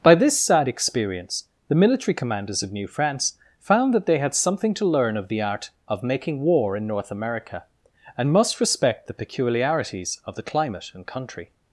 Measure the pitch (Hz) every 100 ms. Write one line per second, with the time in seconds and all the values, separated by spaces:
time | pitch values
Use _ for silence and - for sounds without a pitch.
0 | 165 170 285 - - 165 127 - - 127
1 | 104 90 92 - _ _ _ 151 208 262
2 | - 170 123 104 101 98 98 101 98 -
3 | 147 135 - _ _ _ - 214 262 233
4 | 175 156 143 - 180 196 220 196 202 147
5 | 117 110 95 107 104 104 - _ _ 104
6 | 120 135 - 143 147 165 104 101 107 104
7 | - 101 113 117 - 90 - _ _ _
8 | - - 135 180 233 - 143 - 131 110
9 | - - 113 - 120 117 131 160 110 98
10 | 87 - - 101 - 151 156 90 - 92
11 | 90 - 110 - 85 _ _